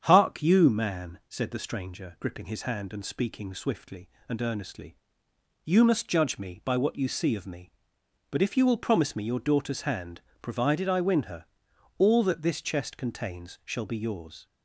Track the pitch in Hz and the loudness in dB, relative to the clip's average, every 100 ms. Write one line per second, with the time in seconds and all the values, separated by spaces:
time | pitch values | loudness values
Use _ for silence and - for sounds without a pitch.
0 | - 185 190 - 151 190 156 110 110 92 | 8 6 6 0 4 8 6 6 -2 -4
1 | 87 87 _ - 117 117 - 107 92 90 | -8 -12 _ -6 -4 -4 -6 -6 -8 -10
2 | 90 - 127 - 92 107 - 110 98 104 | -14 -6 -6 -6 -8 -6 -6 -6 -6 -8
3 | - - 120 - 98 92 139 113 - 92 | -10 -4 -6 -4 -10 -6 -6 -6 -10 -16
4 | 90 _ - 113 120 110 95 - 82 _ | -16 _ -8 -4 -2 -4 -8 -12 -16 _
5 | _ _ _ _ _ _ - 196 233 226 | _ _ _ _ _ _ 2 4 6 2
6 | - 170 156 - 95 90 - 127 135 - | 0 2 2 -2 -10 -8 -2 0 0 -2
7 | 131 - 156 104 95 90 90 _ _ _ | -4 0 -2 -2 -6 -12 -16 _ _ _
8 | _ _ _ 147 202 - 254 240 - 214 | _ _ _ -2 0 2 2 2 2 2
9 | 147 113 107 123 147 147 143 135 - 104 | 2 -2 -2 -2 2 2 0 -6 -4 -4
10 | 87 85 _ _ - 117 131 151 190 185 | -6 -14 _ _ -6 0 0 2 0 0
11 | 180 180 101 85 - _ _ _ _ _ | 2 0 0 -10 -14 _ _ _ _ _
12 | 196 233 190 170 160 156 - 147 - - | 4 6 4 0 -2 -2 -2 -4 -4 -6
13 | 123 - 104 87 87 - - - 101 113 | -6 -4 -6 -6 -12 -16 -8 -6 -4 -2
14 | 113 95 80 - - _ | -2 -4 -8 -18 -20 _